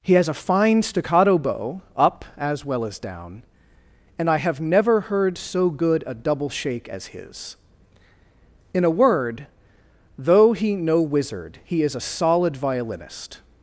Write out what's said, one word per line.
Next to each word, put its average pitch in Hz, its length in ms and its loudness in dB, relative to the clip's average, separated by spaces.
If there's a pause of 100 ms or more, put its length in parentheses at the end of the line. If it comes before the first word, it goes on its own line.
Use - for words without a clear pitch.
He 185 100 2
has 180 140 6
a 156 60 -4
fine 214 480 2
staccato 185 560 2
bow, 135 440 -4 (140)
up - 300 2 (120)
as 147 280 -4
well 127 200 -2
as 104 120 -8
down; 90 460 -12 (720)
and 165 120 0
I 156 80 2
have 147 220 -2
never 202 420 4
heard 190 360 -2
so 180 320 -2
good 160 380 0
a 131 60 -8
double 139 360 -2
shake 123 400 -6
as 98 180 -10
his. - 480 -16 (1200)
In 180 100 0
a 170 60 4
word, 156 580 2 (680)
though 196 360 6
he 202 220 0
no 165 260 0
wizard 131 640 -4
he 165 180 -2
is 139 120 0
a 120 60 -6
solid 170 560 0
violinist." 123 840 -6 (240)